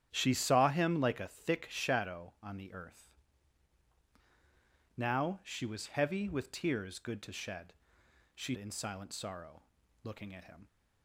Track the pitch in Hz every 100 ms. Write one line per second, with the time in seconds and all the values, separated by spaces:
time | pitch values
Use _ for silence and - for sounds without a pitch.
0 | _ - 131 123 - 131 139 147 170 170
1 | 123 110 95 - - 165 - - - 127
2 | 95 87 87 _ 104 98 95 92 82 -
3 | - _ _ _ _ _ _ _ _ _
4 | _ _ _ _ _ _ _ _ _ -
5 | 120 127 156 190 - - 117 107 - -
6 | 147 190 202 147 - - 175 120 95 92
7 | - 110 - - - 90 85 _ _ _
8 | _ _ _ - - 117 104 - 113 95
9 | 98 - 104 90 80 78 _ _ _ _
10 | 117 107 101 92 - 87 98 _ _ _